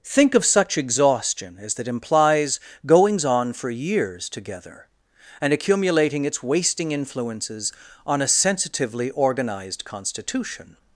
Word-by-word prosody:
Think 275 -1 +4
of 235 - +5
such 195 -3 +4
exhaustion 125 - +1
as 105 0 -4
that 120 - -8
implies 150 +3 +2 0.3
goings 190 +3 +5
on 125 -3 0
for 130 - -7
years 120 - -4
together, - - -14 0.5
and 145 0 +1
accumulating 155 -5 +1
its 145 - -4
wasting 165 +4 0
influences 120 -7 -5 0.3
on 145 -1 -1
a 135 - -1
sensitively 140 - +1
organized 120 -10 -3
constitution. 110 - -7
140 Hz, 120 wpm, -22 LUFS, 120-165 Hz, 0.5 s, of